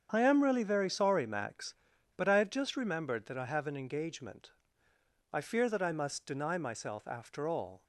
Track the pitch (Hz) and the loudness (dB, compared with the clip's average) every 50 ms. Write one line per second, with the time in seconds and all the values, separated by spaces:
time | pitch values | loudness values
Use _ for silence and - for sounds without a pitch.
0 | _ - - 220 240 269 285 285 285 269 254 247 220 190 208 202 196 185 - - | _ -2 2 4 6 8 8 8 6 6 4 2 2 2 2 2 2 0 0 2
1 | 202 196 196 175 123 110 107 101 104 - - - - - - _ _ _ _ _ | 4 4 4 2 2 0 -2 -4 -4 -4 -8 -12 -14 -14 -14 _ _ _ _ _
2 | _ _ _ - 180 190 196 208 214 196 - 269 277 - - 285 247 208 160 165 | _ _ _ -2 4 6 6 6 4 2 0 -4 -4 -2 -4 -4 -4 -2 -2 -4
3 | 160 131 120 113 - - 131 131 127 123 147 151 139 151 143 139 131 127 143 147 | -2 -2 -2 -4 -4 -6 -6 -6 -4 -2 -2 -2 -2 -2 -6 -6 -6 -6 -6 -6
4 | 160 170 - - 131 101 - - - - _ _ _ _ _ _ _ _ _ _ | -6 -6 -8 -10 -12 -12 -14 -14 -20 -20 _ _ _ _ _ _ _ _ _ _
5 | _ _ _ _ _ _ - 147 143 - - 226 247 240 220 196 185 175 160 151 | _ _ _ _ _ _ -6 -4 -4 -2 0 0 2 2 2 0 0 0 0 0
6 | 143 139 - - _ - 139 135 147 156 175 180 151 120 113 - - 127 107 107 | -2 -2 -4 -8 _ -6 -6 -4 -2 -2 -2 -2 -2 -4 -6 -6 -6 -8 -8 -8
7 | - - 127 117 113 - - - 143 160 170 135 98 87 95 92 _ | -8 -8 -10 -8 -10 -12 -8 -4 -2 -2 -2 -2 -4 -6 -12 -18 _